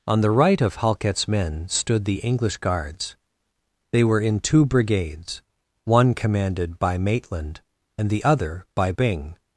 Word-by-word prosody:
On 110 0 +2
the 105 -1 +3
right 150 - +5
of 105 -9 0
Halkett's 110 -3 0
men 85 -6 -3
stood 110 +2 0
the 100 -2 -2
English 120 -3 -2
Guards. 90 -3 -4 0.8
They 120 0 +4
were 110 -1 +3
in 110 -1 0
two 155 +9 +5
brigades, 95 - -1 0.4
one 120 +1 +5
commanded 95 -6 -2
By 90 -2 0
Maitland, 90 -6 -4 0.4
and 105 -1 -2
the 105 0 -2
other 95 - +1
by 95 -2 0
Byng. 85 - -3
105 Hz, 150 wpm, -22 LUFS, 90-115 Hz, 0.8 s, right